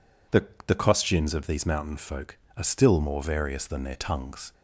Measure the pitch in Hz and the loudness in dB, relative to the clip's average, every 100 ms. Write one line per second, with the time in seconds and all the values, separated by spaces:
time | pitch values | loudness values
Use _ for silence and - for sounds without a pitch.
0 | _ _ _ 107 - _ - 98 - 104 | _ _ _ 2 2 _ -2 2 4 4
1 | - 90 76 78 73 76 85 76 76 73 | 4 2 2 -2 -4 -2 0 -2 -4 -10
2 | - 71 71 - _ - - - 131 85 | -8 -10 -10 -18 _ -6 -4 4 6 6
3 | 73 71 76 76 71 67 - 69 67 64 | 2 -2 -2 -2 -2 -6 -6 -6 -6 -8
4 | - 78 65 - - _ | -6 -6 -6 -14 -16 _